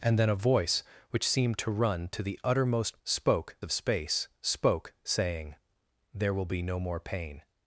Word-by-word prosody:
And 115 -1 +4
then 110 -1 +5
a 105 - +3
voice, 100 -4 +3 0.3
which - - +1
seemed 120 -4 +3
to 110 - -1
run 105 -6 0
to 105 +2 -5
the 100 0 -5
uttermost 125 -4 +1
spoke - - +1
of - - -8
space, 75 - +1
spoke, - - +1
saying, 80 -4 -1 0.6
"There 100 -1 0
will 95 -2 -2
be 90 0 -3
no 90 0 -3
more 90 -2 -3
pain." 80 -4 -8
100 Hz, 170 wpm, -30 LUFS, 85-115 Hz, 0.6 s, then